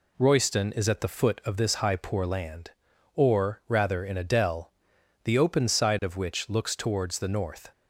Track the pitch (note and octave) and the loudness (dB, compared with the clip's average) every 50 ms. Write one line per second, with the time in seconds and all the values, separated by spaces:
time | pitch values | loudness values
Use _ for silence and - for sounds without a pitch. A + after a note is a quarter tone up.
0 | _ _ _ - B2+ C3+ C#3+ B2+ - - - G#2+ G2 G#2 - A2+ G2+ A2 G#2 - | _ _ _ 2 4 6 6 4 2 2 0 0 -2 0 -2 0 0 0 0 0
1 | - F#2+ - - - A#2 G2+ - _ A#2 G2+ G2 A2+ G#2 - - - G#2 F#2+ F2+ | -2 -6 -2 2 2 2 2 0 _ -6 -2 -2 0 -2 0 0 0 0 0 -2
2 | - - - G2 F#2 F2+ F#2 F#2+ F2 D#2+ D#2 E2+ E2+ - _ _ _ _ _ _ | -4 -4 -4 -2 -2 -2 -2 -4 -6 -8 -12 -14 -18 -20 _ _ _ _ _ _
3 | _ _ _ - C#3+ B2+ A2 G2+ F#2+ G2+ G#2+ - _ - A#2 G#2+ G#2 F#2+ G2 F2+ | _ _ _ 2 4 4 4 4 2 0 -4 -8 _ 0 2 2 2 2 0 -4
4 | F#2+ G2 F#2+ F#2 F2+ F2 B2 A#2 G#2+ F2 E2 E2 E2+ _ _ _ _ _ _ _ | -4 -4 -6 -6 -2 2 2 2 4 2 -2 -6 -10 _ _ _ _ _ _ _
5 | _ _ _ _ _ A#2 A2+ B2+ D#3 E3+ - D#3+ B2+ A2 - - A#2+ G#2+ G#2+ G#2 | _ _ _ _ _ 0 2 2 2 2 2 0 0 0 0 2 2 2 2 0
6 | G2+ F#2 F2 F#2+ F#2+ F2 - - - - G#2 A2 - - - - - A#2 G#2 G2 | -2 -4 -4 -4 -6 -4 -4 -6 -6 -2 -4 -4 -2 -4 -8 -4 -2 -2 -2 -2
7 | F#2 F2+ - - G2+ F#2 G2 G#2+ F#2 D#2 - - - - _ _ _ | -2 -4 -6 -6 -4 -2 -2 -4 -4 -6 -10 -16 -20 -20 _ _ _